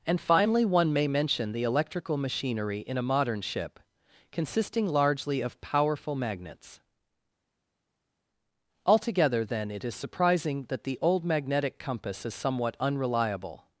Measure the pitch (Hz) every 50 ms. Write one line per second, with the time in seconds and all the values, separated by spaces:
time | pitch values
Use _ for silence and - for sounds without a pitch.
0 | _ - 180 170 - - 170 170 202 220 226 233 240 202 180 175 170 156 147 143
1 | 147 147 139 143 151 151 - - 113 107 107 120 120 117 123 143 156 - - 180
2 | - - 156 139 139 131 - - - 131 117 110 107 104 101 104 107 - 131 127
3 | 123 127 131 143 139 120 110 104 95 - - 101 85 73 _ - _ _ _ _
4 | _ _ _ - _ _ - - 160 - - 220 208 - - 226 214 185 147 143
5 | 143 143 147 139 - 147 139 135 120 120 - _ - - - 147 151 151 151 -
6 | - 151 143 135 127 113 104 90 90 82 - _ - - - - _ _ _ _
7 | _ _ _ _ _ _ _ _ _ _ _ _ _ _ _ _ _ _ _ _
8 | _ _ _ _ _ _ _ _ _ _ _ _ _ _ _ _ _ 170 208 220
9 | - 240 185 180 156 139 123 113 113 104 120 110 107 104 104 101 - 120 - -
10 | - 127 - - 180 175 180 170 - 156 139 139 131 - 139 123 - 135 135 -
11 | - 170 185 180 165 175 160 151 139 131 139 143 143 131 - _ - 143 127 110
12 | - 107 95 - - 117 - - - 139 131 123 120 117 - _ 135 139 143 139
13 | 135 123 120 117 117 110 101 92 95 85 78 - _ _ _ _